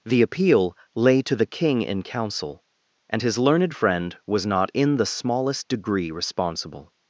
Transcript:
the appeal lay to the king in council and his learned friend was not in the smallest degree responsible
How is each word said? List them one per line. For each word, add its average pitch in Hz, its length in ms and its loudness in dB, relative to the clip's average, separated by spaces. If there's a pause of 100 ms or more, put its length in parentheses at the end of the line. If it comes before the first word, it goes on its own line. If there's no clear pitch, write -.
the 120 180 2
appeal 113 540 2 (200)
lay 131 260 4
to 135 140 -2
the 110 100 2
king 139 360 0
in 98 200 -4
council 101 640 -8 (460)
and 110 140 -2
his 113 160 0
learned 156 380 2
friend 87 420 0 (120)
was 98 180 0
not 95 280 0
in 143 240 2
the 113 80 2
smallest 131 640 -4
degree 95 440 -2
responsible 82 800 -6 (180)